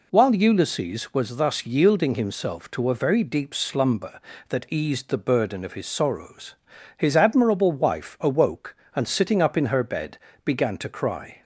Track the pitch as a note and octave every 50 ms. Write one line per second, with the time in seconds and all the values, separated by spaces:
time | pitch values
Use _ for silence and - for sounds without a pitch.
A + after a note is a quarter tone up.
0 | _ _ - G3 B3+ C4+ A3+ F3+ G3+ A3+ A3+ F#3 D#3+ - - - F#2+ F2 G2 A2+
1 | - - - C#3 A#2+ G#2 A#2+ B2 D3+ D3 - - - A2+ A#2+ C#3 E3 G3+ G#3+ F3
2 | E3 C3+ A#2+ - A2 G2 F#2+ - - G#2+ F2 E2+ - - - - A#2+ B2+ B2+ -
3 | C3+ C#3 G3 A#3 G#3 B2 D3 D3+ C#3 C#3 - - - - - C#3 C3 C3+ A#2 G2+
4 | - - - - _ - - - - _ - B2 - _ E3 D#3 D#3 D3+ C#3 B2
5 | - - D3+ G#2+ - - B2+ A#2+ A2 G2 G2+ F#2 F#2 F2 - G2 F#2 - - -
6 | D3+ C#3+ G#2+ D#2+ - - - - - - - _ _ _ - - - - _ _
7 | - D3+ C3+ D#3+ F3+ A3+ A3 B3+ A#3+ A3+ G#3 F3+ G3 F3+ D#3 C3 D#3 B2+ E2+ D#2+
8 | - - - _ - D3 C3+ D3+ D3+ G2+ D#2+ - - - - _ _ _ _ C#3+
9 | A#2+ - - - F#3+ - A3 F#3+ E3 D3 - E3+ C#3+ A2+ C3+ C3 B2 - - E2
10 | D#2 D#2 - - - - _ _ _ - C3+ B2 C#3+ A2+ G2 - - - - -
11 | - A#2 F#2 D2 - - - - _